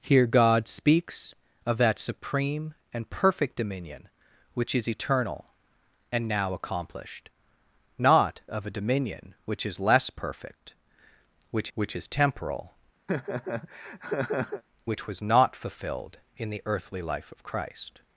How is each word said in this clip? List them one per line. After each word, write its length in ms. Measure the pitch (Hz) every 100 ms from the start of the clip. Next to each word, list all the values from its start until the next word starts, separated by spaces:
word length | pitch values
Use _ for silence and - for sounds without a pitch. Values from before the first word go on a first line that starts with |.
Here 220 | - 135
God 420 | 123 123 117 113 110
speaks 680 | - 147 165 - - - - _ _
of 140 | - 117
that 220 | 117 107
supreme 720 | - - - 139 139 151 156 - _
and 160 | 117 113
perfect 440 | - 190 - 139
dominion, 540 | - 107 95 82 67 - _ _ _ _
which 180 | - 120
is 140 | 127 113
eternal 680 | 110 - 131 110 76 _ _ _ _ _ _ _
and 160 | 120 117
now 260 | 104 95
accomplished; 760 | 92 - 90 82 - - - - _ _ _ _ _ _ -
not 420 | 127 156 92 - -
of 180 | 110
a 80 | 101
dominion 600 | 101 104 139 120 92 - -
which 180 | - 104
is 160 | 107 90
less 300 | 98 131 -
perfect, 640 | - 78 - - - - _ _ _ _ _ _ _ _
which 200 | 113 -
which 200 | - 104
is 120 | 90 -
temporal, 680 | - 143 - 78 69 - _ _ _ - 156 - 123 - 113 - - - 202 - 151 127 151 120 - _ _ -
which 180 | 107 -
was 160 | 98
not 320 | 104 120 131
fulfilled 640 | - 107 - 87 65 50 - _ -
in 140 | 107
the 120 | 104 -
earthly 340 | 101 - 98
life 300 | 82 76 -
of 140 | -
Christ. 560 | - 104 80 - - - _